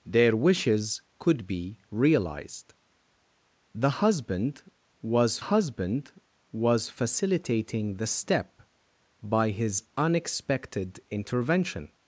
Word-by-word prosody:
Their 115 -1 +5
wishes 110 - +2 0.2
could 160 - +1
be 95 +3 -6
realized. 110 - 0 1.0
The 135 +7 +2
husband 140 - 0 0.4
was 120 0 +2
husband 130 - -1 0.4
was 115 0 +1
facilitating 115 - -1
the 110 - -3
step 110 - -1 0.6
by 110 +1 +1
his 105 -1 -1
unexpected 135 - -1
intervention. 125 - -1
115 Hz, 85 wpm, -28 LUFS, 105-140 Hz, 1.0 s, Their